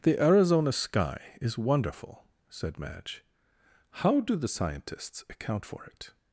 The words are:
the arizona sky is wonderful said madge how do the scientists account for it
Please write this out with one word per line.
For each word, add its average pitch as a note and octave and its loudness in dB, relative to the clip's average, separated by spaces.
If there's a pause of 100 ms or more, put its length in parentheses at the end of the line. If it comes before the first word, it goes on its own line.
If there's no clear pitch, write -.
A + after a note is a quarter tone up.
the D#3+ 4
arizona E3 6
sky - -2
is A#2 -4
wonderful A#2+ -2 (240)
said - -8
madge - -12 (680)
how C4+ 2
do A#3 0
the D3 -2
scientists - -6
account - -6
for - -14
it - -18 (220)